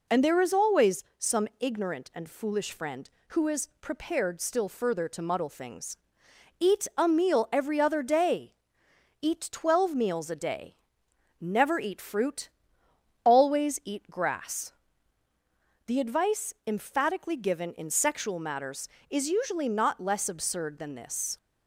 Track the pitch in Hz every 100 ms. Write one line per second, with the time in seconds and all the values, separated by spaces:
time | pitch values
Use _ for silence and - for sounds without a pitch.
0 | _ 240 294 349 370 381 427 370 208 185
1 | _ _ - 226 208 _ 262 214 190 139
2 | - 165 160 - 220 208 - - 156 131
3 | 139 _ _ 339 302 302 - _ - 302
4 | - 330 185 170 - 247 196 - 247 185
5 | 165 - 170 180 151 - 123 87 - -
6 | _ _ _ - - _ 349 415 - -
7 | 339 320 370 277 220 269 277 302 294 302
8 | 254 302 349 196 120 _ _ _ _ _
9 | _ _ 302 330 - - 330 339 381 277
10 | 214 165 156 160 160 95 - _ _ _
11 | _ _ _ _ 165 208 277 330 202 180
12 | - 208 262 - - _ _ _ _ _
13 | _ _ 233 247 285 294 294 269 - 208
14 | - 180 165 123 - - - _ _ _
15 | _ _ _ _ _ _ _ _ - 247
16 | 233 285 392 427 - - - 214 - 269
17 | 277 370 - 311 196 165 175 - 160 -
18 | 294 294 220 175 160 139 135 135 - -
19 | _ 285 277 392 523 349 269 208 214 -
20 | 185 202 - 165 - 180 156 147 147 127
21 | - - - - _ _